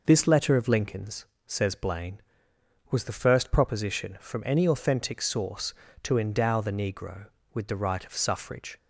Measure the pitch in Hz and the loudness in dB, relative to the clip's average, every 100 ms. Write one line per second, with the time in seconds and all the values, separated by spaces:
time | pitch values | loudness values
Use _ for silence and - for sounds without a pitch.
0 | - 156 - 156 - 131 117 110 104 98 | 6 6 6 4 6 2 4 2 2 -6
1 | 98 - - _ _ - 101 - 98 85 | -10 -12 -18 _ _ -2 -2 0 -4 -4
2 | 87 98 _ _ _ _ _ _ _ 127 | -6 -12 _ _ _ _ _ _ _ -4
3 | - - 127 127 - - 131 107 104 - | -4 0 4 4 4 2 2 0 -4 -4
4 | 98 95 - 117 113 147 180 139 - 127 | -8 -14 -10 -8 0 2 2 2 0 0
5 | - 120 - 120 92 98 - - - - | -2 -6 -4 -4 -4 -6 -10 -12 -20 -14
6 | - 123 107 107 113 113 107 101 98 95 | -2 0 0 2 2 2 0 -2 -2 -4
7 | 90 92 101 _ _ 117 107 101 98 92 | -12 -12 -18 _ _ -8 -4 -2 0 -2
8 | - - - 95 - - - - | -6 -6 -4 -4 -6 -12 -12 -16